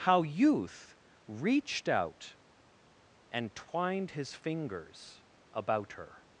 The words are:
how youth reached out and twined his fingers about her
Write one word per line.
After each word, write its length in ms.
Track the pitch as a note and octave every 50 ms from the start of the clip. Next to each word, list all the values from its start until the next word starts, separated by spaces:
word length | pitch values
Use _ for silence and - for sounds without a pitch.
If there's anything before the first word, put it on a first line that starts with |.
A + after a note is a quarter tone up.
| -
how 180 | F#3 F#3 F3+ E3
youth 720 | D3+ D3 F3 C4 D#4 C4+ C3+ F#2 E2 - - - - - - - - - - -
reached 600 | - G#2+ G#2+ C#3+ G#3+ C4 C#4+ - - - - -
out 480 | E3+ C3+ G#2 F2 D#2 - - - - - - - - - - - - _ - - - - - - _ - - - -
and 220 | - A#2+ A#2 G#2 -
twined 580 | - - - - E3+ F3+ F3+ F#3+ G3 G3 E3+
his 220 | - D3+ C#3 - -
fingers 920 | - - D#3+ D#3+ E3 D#3 B2 F#2+ F2 D#2 D#2+ - - - - - - - - - - - - -
about 380 | A2 G2+ A#2+ A2 G#2+ G2+ -
her 340 | - - E2 - - - - - - -